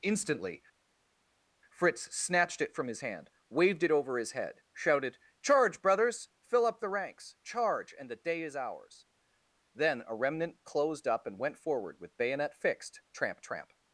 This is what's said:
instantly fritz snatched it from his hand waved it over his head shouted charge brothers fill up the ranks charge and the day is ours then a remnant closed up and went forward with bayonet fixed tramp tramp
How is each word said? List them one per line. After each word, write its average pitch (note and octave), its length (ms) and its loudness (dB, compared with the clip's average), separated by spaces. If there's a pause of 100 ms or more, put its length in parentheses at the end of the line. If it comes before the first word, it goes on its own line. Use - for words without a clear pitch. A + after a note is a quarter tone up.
instantly C3+ 600 -2 (1080)
fritz - 440 0
snatched F3 460 0
it - 140 -2
from C3+ 140 -4
his A2+ 140 -6
hand G2+ 300 -8 (200)
waved E3+ 340 4
it D#3+ 80 4
over C3+ 260 2
his A2+ 140 -4
head A2 300 -8 (120)
shouted C#3 440 0 (240)
charge C4 400 4
brothers G#3 480 2 (120)
fill A#3 240 2
up A3+ 140 0
the G#3 100 -4
ranks F#3+ 540 -8
charge G3 540 -2
and C3 120 -14
the A#2 60 -6
day E3 260 -4
is D3 140 -8
ours G#2 500 -10 (680)
then C3+ 340 0
a A2+ 80 -6
remnant D#3+ 480 -2
closed D3+ 420 0
up A#2 200 0
and G2 120 -8
went C#3+ 200 -4
forward G#2+ 420 -4
with - 180 -16
bayonet C#3 360 0
fixed - 480 -4 (100)
tramp - 280 -6
tramp - 320 -10 (220)